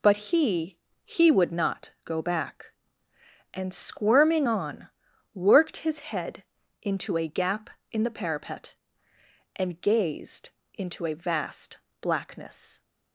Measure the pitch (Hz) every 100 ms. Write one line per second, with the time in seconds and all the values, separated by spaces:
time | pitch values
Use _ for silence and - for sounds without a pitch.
0 | 208 208 - 330 277 175 165 _ _ _
1 | _ - 330 226 165 165 156 - - _
2 | - 160 156 175 135 _ - _ _ _
3 | _ _ - _ _ - 185 - - -
4 | 208 254 311 320 269 214 151 - - _
5 | _ _ _ 185 180 254 320 - 320 -
6 | - 196 170 - _ _ _ _ 202 196
7 | - 165 160 - 180 214 - - _ 214
8 | 214 - 180 151 - 156 - _ _ _
9 | _ _ _ _ _ - 185 170 202 226
10 | 170 131 - - - _ _ - 180 -
11 | 165 156 175 160 135 - - - _ _
12 | 175 156 - - - - - - _ _
13 | _